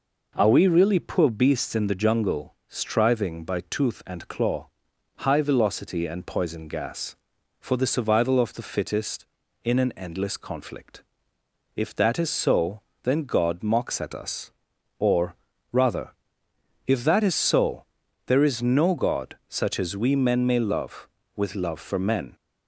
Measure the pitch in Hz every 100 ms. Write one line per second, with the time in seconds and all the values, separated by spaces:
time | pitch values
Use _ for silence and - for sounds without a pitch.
0 | _ _ _ - 107 131 190 170 202 196
1 | - - 143 107 131 135 - 113 104 92
2 | 110 113 101 78 - _ _ - - -
3 | 110 117 95 82 82 92 - - 135 -
4 | - 90 - - 113 78 - _ _ _
5 | _ - 135 147 143 131 104 - 98 87
6 | 82 87 87 101 87 80 78 78 71 -
7 | - - _ _ _ _ - 127 127 -
8 | 107 107 120 131 117 - - - 90 104
9 | 110 - _ _ _ _ 117 123 127 -
10 | 90 85 98 - - 78 - - - -
11 | _ _ _ _ _ _ _ - 110 -
12 | 107 120 165 - - 101 85 107 _ _
13 | - 151 139 98 85 85 107 113 120 -
14 | 76 52 - - - _ _ _ _ _
15 | 104 90 85 - _ _ _ 123 127 90
16 | 60 _ _ _ _ _ _ _ - 131
17 | 127 196 208 - - 143 90 64 _ _
18 | _ _ - 131 147 117 120 131 175 151
19 | 95 71 65 - _ - 107 - 87 98
20 | 123 139 127 123 123 123 110 82 65 -
21 | - _ _ - 101 101 87 80 - 95
22 | 98 107 65 - _ _